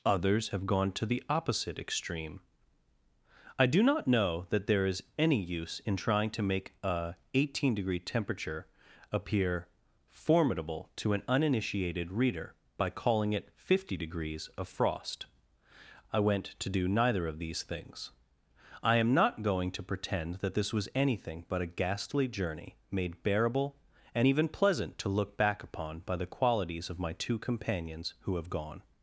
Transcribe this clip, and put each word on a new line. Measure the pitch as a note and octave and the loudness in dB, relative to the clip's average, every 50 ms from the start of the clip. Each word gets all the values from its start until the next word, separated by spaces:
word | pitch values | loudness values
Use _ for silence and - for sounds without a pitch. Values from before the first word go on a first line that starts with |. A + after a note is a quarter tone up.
| _ | _
Others | A2+ G2+ F#2 E2+ F#2+ G2+ A2+ A2 - | 2 2 4 4 4 4 4 2 -2
have | - F#2+ F#2+ | -4 -4 0
gone | F#2+ G#2 F#2+ F#2+ G2 F#2+ | 2 2 2 2 0 0
to | - A#2 | -2 -2
the | G#2+ A#2+ - - - | -2 -2 -4 -2 -2
opposite | D3+ E3 - - A2 - - F2 D#2+ | -4 -2 0 -2 -2 -2 -4 -6 -6
extreme. | E2+ E2+ - - - - - F2 D#2+ D#2+ - E2+ F#2 _ _ _ _ _ _ _ _ _ _ _ _ _ _ _ _ _ _ - - - - - - | -8 -8 -6 -6 -6 -6 -6 -6 -6 -6 -8 -10 -14 _ _ _ _ _ _ _ _ _ _ _ _ _ _ _ _ _ _ -20 -20 -20 -16 2 2
I | C3 | 4
do | B2+ B2+ F#3 A3+ | 4 6 6 6
not | C4+ D4 G#3 - | 6 4 2 2
know | C3 B2 A#2 G2+ F2+ E2 E2+ F2+ - | 4 4 4 4 2 0 -2 -2 0
that | - G#2 - | 0 0 2
there | - G#2+ G2 F#2+ | 2 2 4 4
is | F#2+ F2+ - - _ _ - | 2 0 -2 -8 _ _ 0
any | D#3 E3 D3+ G#2+ | 2 2 2 2
use | F#2 E2+ F2 E2 E2+ - - - - | 0 -2 -4 -4 -4 -6 -10 -6 -2
in | A2+ G2+ | -2 -2
trying | F#2+ - - G#2+ G#2 G#2+ A2 | 0 0 0 2 2 0 -2
to | - - | -2 -2
make | G#2 G2 F#2+ F#2+ - - _ _ | 0 0 0 -2 -4 -8 _ _
a | - F#2+ F2 E2+ E2+ E2+ F2 _ _ _ - | -4 -2 -2 -2 -2 -6 -8 _ _ _ 0
eighteen | C3 D3 C#3 - - - C3+ A2+ | 0 0 0 -2 0 0 0 0
degree | G2+ F#2 F#2+ F#2 F2 | 0 0 -2 -2 -2
temperature | - - - A#2 G#2 - G#2 - - - D#2 D#2+ - _ _ _ - - - - - _ | -4 -2 -4 -4 -2 -2 -6 -6 -6 -6 -6 -8 -10 _ _ _ -20 -20 -20 -20 -10 _
appear | - G2+ - - A2+ G2+ F#2+ F#2 F2+ E2+ - _ _ _ _ _ _ _ _ | -6 -4 -2 0 0 2 2 2 0 -2 -6 _ _ _ _ _ _ _ _
formidable | _ - - - - D#3+ E3+ D#3+ B2+ F2+ E2 D#2+ D#2+ D#2+ D#2+ - _ _ | _ -20 -6 2 4 4 4 4 2 0 -2 -4 -4 -6 -8 -8 _ _
to | - - A2 G#2 | -4 0 0 0
an | G2+ - | 0 2
uninitiated | - B2+ C#3 D#3+ D3+ C3+ A2+ G2+ - - G2+ F#2 F2 E2 F2 F2 E2+ | 2 2 2 4 4 2 0 0 -2 -2 0 0 0 -2 -2 -4 -2
reader | F#2 A2 C3 B2+ F#2+ E2 - - - _ _ _ _ | 0 0 2 2 0 -2 -10 -10 -16 _ _ _ _
by | - G2 F2+ | -2 -2 -2
calling | - - - B2 A2+ G#2+ G#2+ G#2 G#2+ | -2 0 0 2 2 2 2 2 0
it | G2+ - - _ | -2 -4 -6 _
fifty | _ - - F3+ F#3+ - - G2 | _ 0 2 2 2 2 -4 -6
degrees | D#2 E2 D#2+ E2 E2 D#2+ D#2 D#2 D#2 - - - | -6 -4 -4 -4 -4 -4 -4 -4 -6 -10 -10 -8
of | - F#2 | -8 -8
frost. | - - - B2 G2 D#2+ - - - - - - - _ _ _ _ _ _ _ _ - - - - - - _ _ | -8 0 2 2 2 2 -2 -8 -10 -12 -12 -14 -20 _ _ _ _ _ _ _ _ -20 -20 -20 -20 -20 -20 _ _
I | - A2 | 0 2
went | G2+ G#2 G2+ G2 F#2 - - _ | 4 4 2 2 -2 -6 -12 _
to | - - | -6 -2
do | F#2 F#2+ F2+ | 0 2 2
neither | F#2 G2 A2+ A#2+ B2 A2 F#2+ E2+ | 2 2 2 2 2 2 2 0
of | D#2+ D2+ | -2 -4
these | D#2+ E2 D#2+ D#2 - | -4 -6 -6 -6 -6
things. | - - E2+ D#2 - - - - - - - _ _ _ _ _ _ _ _ - - - - - | -6 -6 -8 -8 -8 -12 -14 -14 -14 -14 -16 _ _ _ _ _ _ _ _ -20 -20 -20 -20 0
I | - A#2 A#2 | 2 4 4
am | A#2 A2+ A#2 B2+ | 6 6 6 6
not | D#3+ G3+ A#3+ - - G#2+ | 6 4 4 0 0 0
going | G#2+ F#2+ F#2 F2+ F2+ - | 2 2 2 2 0 -2
to | - F#2+ | -6 -6
pretend | - G2 - - - G#2 F2 D#2+ E2 F2+ | -6 -6 -6 -2 -4 -2 -2 -2 -4 -4
that | G2 - G2 F#2+ | -2 -2 0 0
this | G#2+ G2+ - - | 0 -2 0 -2
was | G#2+ G2 - - | -2 -2 -2 -2
anything | C3 C#3 C#3 A#2 G2 - E2+ D#2+ D#2+ D#2+ | 0 0 0 0 -2 -4 -10 -10 -10 -6
but | _ F#2+ F2+ | _ -2 -2
a | F2+ | -2
ghastly | E2+ - - F#2 F2+ G2 G#2 - - - C#3+ C3+ | -4 -2 -2 0 0 0 -4 -6 -4 -2 -2 -2
journey, | B2 G#2+ G#2 F#2 E2 D#2 D#2 D2+ - - _ _ _ | -2 -2 -2 -2 -2 -2 -6 -10 -14 -18 _ _ _
made | G2+ F#2+ F2+ F2 F2 - | -2 -2 -2 -2 -6 -2
bearable | _ G#2 G2 G#2 A2+ A#2 A#2+ C3+ C#3 C#3 - _ _ - _ - - - _ | _ 2 2 4 2 2 2 0 -2 -2 -6 _ _ -20 _ -20 -20 -6 _
and | A#2 A#2+ | 4 4
even | C3+ C3+ D3 D#3+ | 6 6 4 2
pleasant | D#3 - - G3 G3+ F3 B2 F2 - - - | 0 2 2 2 4 4 2 -2 -6 -6 -4
to | - G2+ | -2 0
look | G2 G#2 G2+ - - | 2 2 0 -2 0
back | - G#2+ G#2 G2+ - | 0 0 0 0 -2
upon | - - - - E2 D#2 D#2+ E2 | -10 -12 -8 -8 -6 -6 -8 -10
by | - - F#2 | -6 -4 -4
the | F2 F2+ | -4 -4
qualities | - - - B2+ B2 A#2+ G#2+ F#2 E2 E2+ E2+ F2 - | -8 -2 0 2 2 2 2 0 -2 -4 -8 -6 -8
of | F2 F2 | -6 -4
my | F2 D#2+ | -4 -4
two | D#2+ - - - A#2+ | -4 -6 -4 -2 -2
companions | A2 - - A#2+ A2 - - G#2+ F2 E2 E2 D#2+ D#2+ D#2+ - - _ | -2 -2 -4 -4 -2 -2 -4 -2 -2 -4 -6 -8 -8 -10 -12 -12 _
who | - - F#2 | -4 -4 -2
have | E2+ E2 F2 | -2 -4 -4
gone. | F2 E2+ D2+ D#3 - F#2 - _ _ _ | -6 -6 -6 -6 -12 -14 -16 _ _ _